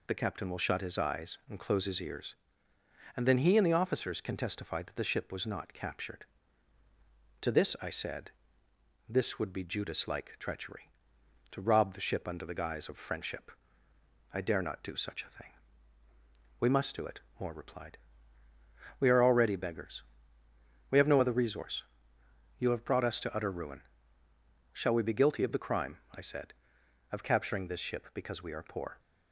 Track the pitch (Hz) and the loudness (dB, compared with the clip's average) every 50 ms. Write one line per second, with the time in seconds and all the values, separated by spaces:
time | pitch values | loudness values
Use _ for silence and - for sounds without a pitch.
0 | _ - 110 - 120 101 - - 104 92 90 90 - - 92 92 95 90 - - | _ -6 -4 0 0 -2 -2 -2 -6 -4 -2 -2 0 0 0 0 0 -2 -2 0
1 | 82 73 71 80 82 - - - _ - 107 95 - - 107 98 90 98 92 90 | 0 0 -2 -4 -6 -10 -12 -12 _ -14 -12 -12 0 0 0 2 2 -2 -4 -4
2 | 92 76 76 73 - - - _ _ _ _ _ _ _ _ _ _ _ _ _ | -6 -6 -8 -10 -10 -14 -18 _ _ _ _ _ _ _ _ _ _ _ _ _
3 | - - - - 120 127 131 127 135 175 196 220 202 170 165 170 185 - - - | -20 -12 -6 0 4 4 4 6 6 6 6 6 6 6 4 2 2 0 0 -2
4 | - 92 85 - - - - - 127 104 - - 95 - 82 82 87 - - - | -2 -4 -6 -4 -4 -6 -4 -2 -4 -4 -4 -8 -6 -6 -4 -6 -6 -6 -6 -4
5 | 113 - - 107 - _ 95 92 85 107 101 82 - - - - - 85 80 - | -2 0 0 -2 -2 _ -8 -6 -4 -4 -4 -6 -6 -10 -10 -8 -8 -8 -8 -8
6 | - - - - - _ _ _ _ _ _ _ _ _ _ _ _ _ _ _ | -12 -12 -12 -16 -20 _ _ _ _ _ _ _ _ _ _ _ _ _ _ _
7 | _ _ _ _ _ _ _ _ - 123 110 147 196 - - - - 90 - - | _ _ _ _ _ _ _ _ -2 4 4 4 4 4 -2 -4 -6 -4 -4 -2
8 | - 85 71 71 - - _ _ _ _ _ _ _ _ _ _ _ _ _ _ | -2 -4 -6 -8 -10 -14 _ _ _ _ _ _ _ _ _ _ _ _ _ _
9 | _ - 117 127 120 - - - 110 95 92 98 92 87 - 104 104 80 78 - | _ 0 0 2 2 2 -2 -4 -4 -4 -4 -8 -6 -4 -4 -4 -4 -2 -2 -2
10 | - - 76 73 - - - _ - - 80 - - - - - - _ _ _ | -2 0 -2 -4 -4 -8 -16 _ -6 -6 -6 -6 -10 -14 -14 -18 -18 _ _ _
11 | _ _ _ _ _ _ _ _ _ - - - 95 107 110 107 104 98 90 98 | _ _ _ _ _ _ _ _ _ -14 -12 -4 2 4 6 6 6 4 0 -6
12 | - - - 90 - 90 87 85 85 80 90 90 87 82 80 78 76 - 73 - | -4 -2 -2 -2 -2 -6 -8 -6 -8 -8 -4 -4 -4 -4 -4 -6 -8 -10 -12 -14
13 | - - 82 80 - - - - _ - - _ _ _ _ _ _ _ _ _ | -6 -6 -6 -6 -6 -10 -10 -10 _ -20 -20 _ _ _ _ _ _ _ _ _
14 | _ _ _ _ _ _ - 98 92 113 104 95 92 78 69 - - - - - | _ _ _ _ _ _ -8 -4 0 2 0 2 0 -2 -6 -6 -10 -8 -6 -6
15 | - - - - - - - - - - - _ _ _ _ _ _ _ _ _ | -6 -6 -8 -10 -12 -12 -16 -20 -20 -20 -20 _ _ _ _ _ _ _ _ _
16 | _ - _ - _ _ _ - _ _ - _ 120 123 135 135 139 - - - | _ -20 _ -20 _ _ _ -20 _ _ -4 _ 2 4 4 4 2 0 -6 -6
17 | 76 73 - - - _ _ - 98 85 78 78 73 - - 80 78 80 - - | -8 -8 -10 -14 -20 _ _ -8 -8 -8 -8 -10 -14 -14 -14 -14 -14 -14 -18 -20
18 | - - - - - - _ - - - _ - - - _ - - - - - | -20 -20 -20 -20 -20 -20 _ -20 -20 -20 _ -20 -20 -20 _ -20 -20 -20 -4 2
19 | 139 127 127 123 120 127 123 120 117 107 101 92 92 87 85 78 - - - - | 4 6 8 8 8 8 8 6 6 4 2 -2 -2 -6 -6 -8 -12 -12 -14 -16
20 | - - _ - - _ - - _ _ _ _ - _ - - _ _ - 143 | -16 -18 _ -20 -20 _ -20 -20 _ _ _ _ -20 _ -20 -20 _ _ 4 6
21 | 143 151 147 135 127 123 113 123 123 110 104 85 - - - - - _ _ _ | 6 8 6 6 6 4 4 2 2 0 -2 -6 -8 -8 -8 -10 -10 _ _ _
22 | _ _ _ _ _ _ _ _ _ _ _ _ 127 123 120 113 - - 135 127 | _ _ _ _ _ _ _ _ _ _ _ _ 0 0 0 0 0 0 2 2
23 | 123 117 - - - - - 107 113 101 92 87 82 73 69 - - - _ _ | 2 2 0 -2 -4 -4 -4 -2 -2 -2 -4 -4 -6 -8 -10 -14 -18 -20 _ _
24 | _ _ _ _ _ _ _ _ _ _ _ _ _ _ _ - - 127 117 117 | _ _ _ _ _ _ _ _ _ _ _ _ _ _ _ 0 2 4 4 4
25 | 107 107 107 113 135 151 - - 107 117 117 - - - 120 90 71 67 - - | 2 2 4 6 6 6 6 2 0 0 0 -4 -2 0 0 0 0 -2 -6 -14
26 | _ _ - - - - - 71 69 _ - _ _ _ _ _ _ _ _ _ | _ _ -12 -8 -6 -6 -6 -6 -10 _ -18 _ _ _ _ _ _ _ _ _
27 | _ _ - 101 - - 123 107 - - 104 98 92 87 90 85 - - - 78 | _ _ -8 -8 0 2 2 2 2 -2 -4 -4 -4 -4 -6 -6 -4 -6 -6 -8
28 | - - _ - - - 95 82 85 85 78 78 - - - - 69 - - - | -10 -10 _ -10 -8 -8 -8 -8 -8 -8 -8 -8 -10 -8 -8 -6 -6 -6 -10 -12
29 | _ _ _ _ _ _ | _ _ _ _ _ _